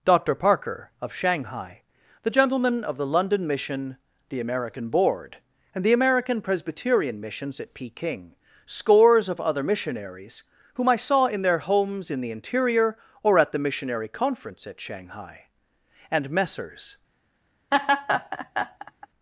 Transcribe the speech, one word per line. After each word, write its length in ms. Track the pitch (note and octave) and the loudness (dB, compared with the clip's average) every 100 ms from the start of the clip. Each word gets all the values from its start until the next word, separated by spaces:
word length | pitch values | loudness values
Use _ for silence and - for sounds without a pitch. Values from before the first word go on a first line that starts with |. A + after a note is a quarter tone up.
Doctor 300 | - F3 E3+ | 4 4 4
Parker, 560 | C#3 F#3 F#3 - G2 - _ | 0 2 2 -2 -10 -14 _
of 140 | B2 | -10
Shanghai, 720 | - F3+ F3 A2+ B2 F#2 F#2+ _ _ _ _ | -2 -2 -2 -6 -10 -12 -16 _ _ _ _
the 80 | A3+ | 0
gentlemen 520 | A#3+ C4+ C4 B3 A#3+ | 2 2 2 0 -2
of 140 | G#3 C3+ | -4 -4
the 80 | |
London 400 | C#3 D#3+ F#3+ G3+ | 0 0 2 -2
Mission, 520 | E3 C#3 - C3+ C3+ C3 _ _ _ | -2 -4 -4 -6 -8 -12 _ _ _
the 100 | C3 | -6
American 500 | A#2 B2+ A#2 B2+ A#2 | -4 -4 -6 -8 -2
Board, 480 | D#3 F#3 F#2+ C#2 - _ _ _ | 2 2 0 -8 -20 _ _ _
and 80 | F#3+ | -2
the 100 | F#3+ | 2
American 480 | A#3+ C4 B3+ B3 A#3 | 4 4 2 0 -4
Presbyterian 800 | F#3+ F#3+ D#3+ - B3 A#3+ D3 G#2+ | -2 -4 -4 -6 0 0 0 -6
Missions 380 | A2 - C#3+ C3 | -10 -8 -8 -8
at 160 | A#2+ | -12
Peking, 580 | - B2 - E3 A2+ F2 _ _ _ | -12 -14 -8 -6 -6 -12 _ _ _
scores 640 | - - - G#3 A3+ A3+ F#3+ | -6 -2 6 8 10 6 2
of 100 | E3+ | -2
other 220 | E3 C#3 | -2 0
missionaries 840 | C#3 G#3 D#3 A#2+ G2 F#2 G2 - - _ _ | 0 -2 -2 -6 -10 -14 -10 -12 -12 _ _
whom 160 | - B3 | 0 2
I 60 | |
saw 320 | A#3+ - C#4 B3+ | 2 4 4 4
in 160 | G#3 | 2
their 160 | F#3 E3 | 2 0
homes 500 | E3 G3+ G3 G3 F#3 | 4 2 2 -4 -6
in 120 | C#3 | -4
the 100 | A#2+ | -4
interior 680 | A2 - B3+ B3+ A#3 A3+ A3 _ _ | -8 -4 -2 2 2 2 -2 _ _
or 160 | G#3+ F#3 | 4 6
at 140 | D3 | 4
the 80 | D3 | 2
missionary 480 | C#3+ - C3 A#2 A2 | -2 -4 -4 -6 -6
conference 580 | - C4+ B3+ - F#2+ | -2 -2 -2 -10 -14
at 140 | G#2 F#2+ | -16 -10
Shanghai, 720 | - G2+ F2+ G#2 F2 E2 _ _ _ _ _ _ _ | -10 -10 -12 -16 -16 -18 _ _ _ _ _ _ _
and 220 | D#3+ C3+ | -4 0
Messrs. 680 | E3+ F#3 - E2+ - - - _ _ _ _ _ _ _ C#4 C#4 C#4 C#4 B3 - - - - A#3+ _ - _ - _ | -2 -2 -4 -8 -10 -12 -12 _ _ _ _ _ _ _ 0 2 -2 0 -4 -4 -12 -8 -6 -6 _ -20 _ -20 _